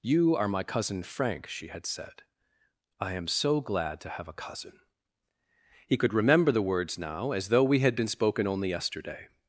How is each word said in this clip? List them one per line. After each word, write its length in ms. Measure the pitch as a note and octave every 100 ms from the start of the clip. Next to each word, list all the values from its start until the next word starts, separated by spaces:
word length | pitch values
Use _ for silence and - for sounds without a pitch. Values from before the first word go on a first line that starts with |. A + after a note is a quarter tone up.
"You 320 | A2+ D#3+ E3
are 120 | E3 G#2
my 160 | G2
cousin 400 | F#2 A#2+ G#2 G2
Frank," 440 | - - B2+ D#2+ -
she 200 | - D#2+
had 180 | E2+ -
said; 380 | - C#2+ - _ _ _ _ _ _ _ _
"I 140 | G2
am 140 | F#2 E2+
so 340 | - C#3+ D3
glad 380 | C3 F#2+ D#2+ D#2
to 80 | D#2+
have 180 | - F2
a 60 |
cousin." 460 | - - - - - _ _ _ _ _ _ _ _ _ - _
He 100 | C3
could 160 | A2+
remember 380 | A2 A2+ D#3+ D3+
the 100 | A2+
words 360 | F#2+ F#2 F2 -
now 340 | D#2+ D#2 B2+
as 160 | G2 F#2+
though 160 | A#2+
we 160 | C3+ C#3
had 160 | C3 A#2
been 120 | A2
spoken 380 | - G#2+ A2 G2+
only 240 | G2 F#2+
yesterday. 600 | F2 - E2 D2+ - - _